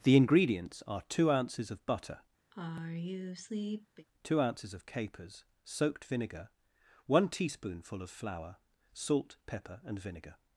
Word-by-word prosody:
The 130 0 +10
ingredients 130 - +6
are - - -5
two 165 -2 +5
ounces 125 -5 +2
of - - -10
butter, - - -3 2.0
two 160 -1 +3
ounces 115 -6 0
of 95 - -13
capers 110 -5 -8 0.2
soaked 150 -1 0
vinegar 120 -4 -4 0.6
one 165 +8 +7
teaspoonful 105 - -5
of 90 - -10
flour, 90 -3 -8 0.4
salt, 145 -2 0
pepper - - -10
and 100 - -7
vinegar. 95 -4 -11
120 Hz, 120 wpm, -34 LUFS, 95-145 Hz, 2.0 s, The